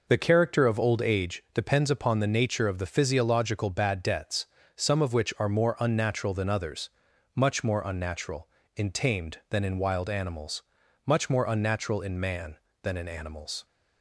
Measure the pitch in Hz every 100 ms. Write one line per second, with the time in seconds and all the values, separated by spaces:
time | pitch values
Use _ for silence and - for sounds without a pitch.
0 | _ 120 - 170 170 - 127 107 120 117
1 | 113 104 90 - _ - - 139 143 139
2 | 123 110 104 113 123 - 110 92 98 -
3 | 135 131 117 117 117 110 107 92 104 95
4 | 107 85 - - - _ _ - - 147
5 | 143 120 104 - 104 104 117 - 120 113
6 | 110 - 101 95 95 101 82 67 - _
7 | _ _ _ - 135 - 117 104 98 92
8 | 90 85 - 76 - _ _ - 101 -
9 | 139 98 82 - _ 104 98 92 95 92
10 | 92 101 92 80 76 - _ _ _ _
11 | - 160 - 127 110 110 110 110 - 104
12 | 95 92 92 90 80 78 _ _ 104 90
13 | 85 82 78 78 76 - - _ _ _